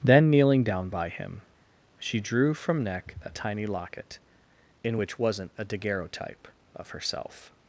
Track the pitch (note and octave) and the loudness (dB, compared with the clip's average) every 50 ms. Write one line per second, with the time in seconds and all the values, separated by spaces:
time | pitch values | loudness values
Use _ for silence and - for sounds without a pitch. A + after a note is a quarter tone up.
0 | - B2 B2+ D3 D#3+ D#3 D3 C#3+ C#3 C#3 C#3 C3+ A#2+ G#2+ F#2+ F#2 F#2 F#2 F#2+ F2 | 8 8 8 8 8 8 6 6 6 6 6 4 2 2 0 -2 -4 -4 -4 -6
1 | E2+ E2+ - - F#2+ F#2+ F2+ G2+ - _ _ _ _ _ _ _ _ _ _ _ | -6 -6 -6 -10 -10 -10 -10 -14 -16 _ _ _ _ _ _ _ _ _ _ _
2 | - - - A2+ G2+ - A#2 A#2+ C3+ D3+ D#3 - - - E3 D#3 A#2+ G2+ F#2 F#2 | -8 -4 -4 -4 -2 0 2 2 4 2 2 -2 -2 -2 0 0 0 -2 -4 -6
3 | - - - - - - - - - A2 G#2 G#2 G#2+ G#2+ G2 F2+ F2 - - - | -8 -12 -18 -14 -14 -14 -12 -6 -6 -6 -4 -4 -4 -4 -4 -6 -8 -10 -14 -16
4 | - _ - - _ _ _ _ _ _ _ _ _ _ _ _ - A#2 A2+ A2 | -16 _ -20 -20 _ _ _ _ _ _ _ _ _ _ _ _ -4 -4 -2 -2
5 | G2+ - - - A#2 A2+ G2+ G2 F#2 E2+ _ - G#2+ F#2+ A2 G2 G2+ G#2 G2+ F#2+ | -4 -4 -2 -2 0 0 0 -2 -8 -12 _ -12 -8 -8 -8 -6 -4 -4 -4 -4
6 | E2 E2 - - - - - _ - - _ _ _ _ _ - - - - - | -6 -8 -10 -12 -12 -12 -12 _ -20 -20 _ _ _ _ _ -16 -14 -14 -14 -8
7 | - - - - - - - - - - _ _ _ | -8 -8 -8 -8 -10 -12 -16 -18 -20 -20 _ _ _